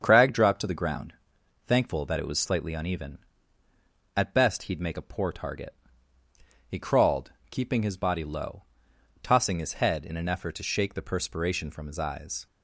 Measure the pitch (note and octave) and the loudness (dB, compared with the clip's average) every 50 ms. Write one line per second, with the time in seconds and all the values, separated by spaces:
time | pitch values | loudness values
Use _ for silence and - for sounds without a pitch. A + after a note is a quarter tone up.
0 | - - A2 A#2 C3 C3 A2+ A#2 A2 G2+ G2+ - - F2+ F#2 - F2+ D#2+ D2 B1+ | 8 8 8 8 8 6 4 4 4 4 4 2 -4 -4 -2 -2 -2 -2 -2 -4
1 | - D2+ - _ _ _ _ _ _ _ _ _ _ - A#2+ B2+ A#2+ - - D2+ | -8 -12 -16 _ _ _ _ _ _ _ _ _ _ 2 2 2 2 0 -2 -4
2 | D2 C#2+ D#2+ D2+ D2 D2 D2 - - - F#2+ E2 C#2+ E2 D#2+ D#2 D#2+ F2+ F#2 E2 | -2 -2 -2 -2 -2 -2 -4 -4 -2 0 -2 -2 -2 -4 -6 -4 -4 -4 -4 -4
3 | D2 D2 C#2 - _ _ _ _ _ _ _ _ _ _ _ _ _ _ _ _ | -6 -10 -12 -14 _ _ _ _ _ _ _ _ _ _ _ _ _ _ _ _
4 | _ _ _ G2+ G2 - _ C3 B2+ A2+ - - - - F#2 D2+ F2 E2+ D#2+ - | _ _ _ -2 -2 2 _ 4 4 4 2 -2 -6 -6 -4 -2 -2 -4 -4 -6
5 | - _ - - G2 F2 - - - C#2+ - - - - _ _ _ _ _ _ | -10 _ -6 -2 -2 -2 -2 -4 -8 -8 -6 -8 -10 -12 _ _ _ _ _ _
6 | _ _ _ _ _ _ _ _ - _ _ _ _ _ - F2+ - - - C3 | _ _ _ _ _ _ _ _ -20 _ _ _ _ _ -10 -8 -2 2 4 6
7 | G#2+ E2+ C#2+ C2+ - - - _ _ _ - B2+ B2 - C3 A#2 G#2+ G#2+ F#2 F2+ | 6 6 4 0 -4 -10 -20 _ _ _ -4 -4 -2 0 0 0 0 -2 -2 -2
8 | - F2+ F2+ E2 D#2 D2+ D2+ D2+ C#2+ - - - _ _ _ _ _ _ _ _ | -2 0 0 0 -4 -4 -4 -6 -6 -6 -10 -14 _ _ _ _ _ _ _ _
9 | _ _ _ _ - - B2 B2 - - F#2 E2+ D#2 - - - B2+ G#2 E2 D2+ | _ _ _ _ 0 2 4 4 4 2 -2 -2 -4 -6 -2 0 0 2 2 0
10 | D2 - E2 E2 E2+ F2 F2 - - E2+ - - - - - - G2+ - - F#2+ | -4 -6 -6 -4 -2 -2 -2 -2 -4 -8 -8 -6 -8 -4 0 0 -2 0 -2 -8
11 | - - F#2 F2 - - - E2 E2+ F2+ F#2 - E2 D2 - - D2+ D2 C#2+ E2 | -6 -4 -4 -2 -2 -4 -4 -2 0 0 0 -2 -6 -8 -8 -10 -10 -8 -6 -4
12 | D#2 D2 C#2 C#2+ D2+ D2+ - - - _ _ _ | -4 -4 -6 -8 -10 -10 -10 -12 -12 _ _ _